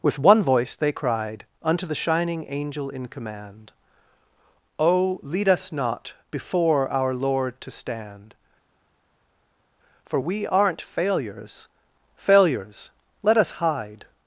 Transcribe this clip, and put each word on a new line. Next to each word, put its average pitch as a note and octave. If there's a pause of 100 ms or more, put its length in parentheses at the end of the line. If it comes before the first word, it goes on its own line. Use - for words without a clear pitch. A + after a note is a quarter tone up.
With D3+
one F#3+
voice C3
they D3+
cried A2 (180)
Unto E3
the D#3
shining E3
Angel C#3+
in C3
command: G#2+ (1080)
'Oh, F3+
lead F#3
us F#3
not C3 (180)
before D3+
our C3
Lord C3
to B2+
stand, G#2+ (1700)
For C#3+
we F#3
aren't F#3+
failures, B2 (480)
failures! C#3+ (300)
Let A3
us A3
hide. A2+ (200)